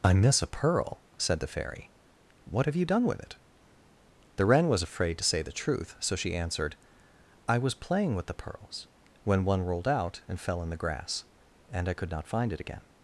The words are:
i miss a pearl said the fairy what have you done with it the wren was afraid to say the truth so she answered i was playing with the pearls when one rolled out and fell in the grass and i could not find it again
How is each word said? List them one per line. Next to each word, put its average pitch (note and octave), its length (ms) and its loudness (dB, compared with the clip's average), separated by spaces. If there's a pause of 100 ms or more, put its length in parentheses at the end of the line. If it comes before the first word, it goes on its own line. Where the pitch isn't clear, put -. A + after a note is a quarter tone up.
i F#2 100 8
miss G#2+ 280 6
a - 60 -2
pearl - 540 0 (160)
said - 220 0
the - 80 -4
fairy - 440 -8 (540)
what B2 200 0
have D3 100 -2
you F3 100 2
done G3+ 200 2
with - 140 0
it - 180 -16 (960)
the G2 100 2
wren C#3+ 220 6
was G#2+ 140 2
afraid E2+ 380 -2
to - 60 -4
say D#2+ 180 0
the C#2+ 100 -8
truth - 480 -4
so - 160 -2
she F2 200 -4
answered E2+ 400 -4 (720)
i A#2 100 4
was B2+ 160 0
playing F3+ 420 0
with F2 120 -4
the - 60 -8
pearls - 540 -14 (360)
when G2 200 4
one F#2+ 180 2
rolled F2+ 260 -2
out A#2+ 400 -2
and F2+ 120 -6
fell F2 220 -2
in E2 80 -4
the D#2+ 80 -4
grass - 480 -4 (420)
and F2+ 220 -2
i F2 40 0
could E2 160 -6
not D#2+ 180 -6
find A#2 240 0
it - 80 -6
again - 220 -10 (220)